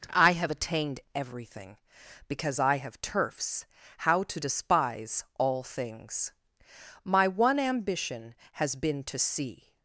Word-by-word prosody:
I 170 +2 +9
have 170 -2 -1
attained 155 -3 -2
everything, 120 -7 -9 0.5
because 145 0 -3
I 140 0 +4
have 135 0 -10
turfs - - -2 0.3
how 170 +4 +4
to 185 - -6
despise 130 -7 +1
all 130 -1 +1
things. 115 -4 -5 0.7
"My 190 0 +6
one 235 +9 +4
ambition 190 - -2 0.2
has 145 -3 -1
been 140 0 -2
to 135 - -7
see. 130 -2 -1
140 Hz, 120 wpm, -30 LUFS, 125-170 Hz, 0.7 s, I